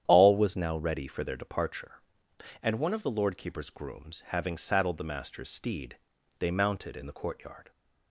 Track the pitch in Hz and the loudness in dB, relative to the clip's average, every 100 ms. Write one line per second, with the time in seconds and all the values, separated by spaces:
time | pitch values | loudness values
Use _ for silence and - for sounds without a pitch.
0 | - 87 98 101 104 95 85 80 80 78 | 8 10 10 8 2 2 -2 0 -2 -2
1 | 67 - 69 65 - - 82 - - - | -4 -6 -6 -6 -6 -2 -2 -4 -14 -20
2 | _ _ _ - - - 120 110 160 214 | _ _ _ -20 -20 -4 -2 0 -2 -2
3 | 147 107 101 92 90 82 73 - 71 55 | -2 2 0 0 -8 -8 -10 -10 -10 -10
4 | 76 - - 87 85 85 - 98 90 82 | -12 -12 -4 -2 -2 -4 2 2 2 -2
5 | 80 71 - - - - 123 90 64 - | -4 -6 -8 -10 -8 -6 -4 -6 -8 -16
6 | _ _ _ _ 87 92 101 101 - 69 | _ _ _ _ -2 0 0 -2 -8 -10
7 | 69 - 87 - - - - _ _ _ | -10 -6 -6 -6 -12 -16 -20 _ _ _
8 | _ | _